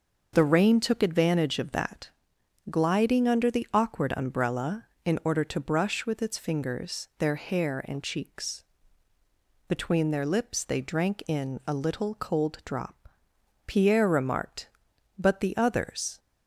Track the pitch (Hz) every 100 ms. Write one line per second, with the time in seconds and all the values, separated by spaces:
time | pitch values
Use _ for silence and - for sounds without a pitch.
0 | _ _ _ - 151 165 208 226 - 233
1 | 190 165 165 175 151 - 127 - - -
2 | - _ _ _ _ _ - 165 160 196
3 | 226 254 240 233 240 240 226 214 226 -
4 | 135 - 131 127 120 123 135 214 - _
5 | - 160 160 160 147 - 139 156 202 -
6 | - 220 220 - - 156 131 123 175 -
7 | - _ 156 147 - 180 156 135 - 139
8 | - 151 139 - - - _ _ _ _
9 | _ _ _ _ _ _ _ 175 - 170
10 | 156 151 143 196 - - - 131 131 160
11 | 185 202 - 151 135 131 - 143 156 -
12 | 208 214 - 156 151 - - 127 127 _
13 | - _ _ _ _ _ - 202 196 220
14 | 208 151 131 - - - - _ _ _
15 | _ - 190 196 190 214 233 - - -
16 | - - _ _